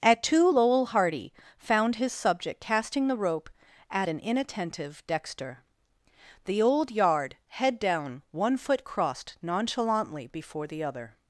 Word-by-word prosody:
At 230 0 +7
two 330 +3 +6
Lowell 250 -5 +5
Hardy 185 - 0 0.3
found 225 +1 +2
his 255 +1 -1
subject 175 0 -1
casting 230 +5 0
the 260 - +1
rope 165 -6 -2 0.4
at 190 -3 0
an 160 -2 -3
inattentive 180 - -4
Dexter. 135 -5 -6 0.8
The 195 +3 0
old 270 +3 +3
yard, 160 - +2
head 260 -1 0
down, 150 - -2
one 215 +11 +1
foot 270 0 -1
crossed - - -4
nonchalantly 210 - -1
before 155 0 -9
the 155 0 -7
other. 120 -6 -8
200 Hz, 140 wpm, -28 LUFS, 155-235 Hz, 0.8 s, At